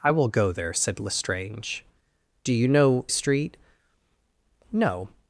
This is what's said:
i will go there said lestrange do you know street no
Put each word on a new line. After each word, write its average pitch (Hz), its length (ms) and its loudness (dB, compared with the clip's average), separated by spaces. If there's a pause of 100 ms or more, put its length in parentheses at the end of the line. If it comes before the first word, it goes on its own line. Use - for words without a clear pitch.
i 147 80 4
will 151 180 4
go 101 220 2
there 85 220 -6
said - 260 -2
lestrange 104 840 -6 (580)
do 131 100 0
you 120 160 2
know 135 420 4
street 143 460 -2 (1120)
no 110 380 0 (200)